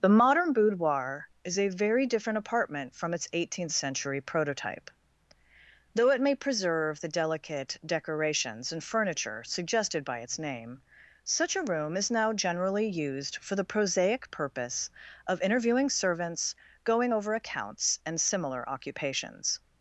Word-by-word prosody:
The 190 - +7
modern 270 - +8
boudoir 155 - +2
is 180 +2 -1
a 200 0 +3
very 215 +7 +2
different 225 -2 0
apartment 150 - -2
from 170 0 -4
its 170 - -3
eighteenth 170 0 -2
century 140 -1 0
prototype. 145 -2 -3 1.0
Though 235 +4 +6
it 270 -2 +4
may 280 0 +4
preserve 165 - 0
the 170 - -5
delicate 160 -3 -3
decorations 155 -6 -1
and 165 -1 -6
furniture 165 - -1
suggested 170 - -1
by 120 -3 -4
its 120 +4 -5
name, 130 -4 -8 0.4
such 330 +1 +3
a 385 - -1
room 160 +1 -2
is 200 +3 +2
now 220 -1 +3
generally 195 +1 +1
used 140 -7 -4
for 195 - -4
the 195 -1 -2
prosaic 205 +2 +2
purpose 130 -4 -3 0.4
of 185 -1 -1
interviewing 240 +6 +3
servants, 175 -6 0 0.3
going 230 +1 +3
over 215 -1 0
accounts 225 - 0
and 160 0 -1
similar 140 - 0
occupations. 135 +1 -3
175 Hz, 140 wpm, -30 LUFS, 145-215 Hz, 1.0 s, modern